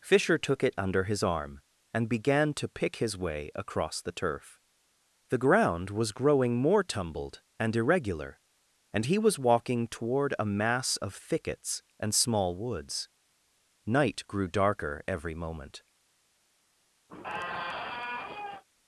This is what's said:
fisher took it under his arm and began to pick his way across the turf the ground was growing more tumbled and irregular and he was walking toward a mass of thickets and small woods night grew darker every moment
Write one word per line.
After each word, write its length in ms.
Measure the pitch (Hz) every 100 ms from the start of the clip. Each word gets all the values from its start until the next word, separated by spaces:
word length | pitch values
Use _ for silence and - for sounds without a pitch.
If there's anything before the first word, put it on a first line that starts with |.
fisher 380 | - 196 - 160
took 240 | - 135
it 100 | 131 -
under 260 | 95 95
his 180 | 95 104
arm 400 | 101 82 71 71 _ _ _
and 160 | 113 113
began 440 | 120 123 143 151
to 120 | 147 117
pick 280 | - 175 -
his 180 | 117
way 360 | 95 90 76 73
across 480 | - - 101 80 -
the 100 | -
turf 480 | - 90 69 - - _ _ _ _ _ _ _
the 80 | 123
ground 540 | 127 202 175 85 95
was 200 | 101 113
growing 460 | - 139 143 123 120
more 260 | 143 208
tumbled 580 | 185 110 85 76 69 - _ -
and 160 | 110
irregular 640 | 113 117 185 107 80 69 - _ _ _ _ _
and 120 | 101
he 120 | 123 202
was 220 | 220 143
walking 480 | 123 117 - 120 117
toward 480 | - 117 135 143 -
a 80 |
mass 520 | 107 101 110 123 - -
of 180 | 101
thickets 680 | - - 160 - - - - _ _
and 160 | 107
small 440 | - - 110 92 87
woods 500 | 120 90 69 - - _ _ _ _ _ _ _
night 380 | - 127 131 - -
grew 200 | 101 92
darker 540 | 101 98 104 78 73 -
every 260 | 92 82
moment 480 | 80 80 80 67 - _ _ _ _ _ _ _ _ _ _ _ _ _ - - - - - - - - 466 480 480 415 415 415 392 _ _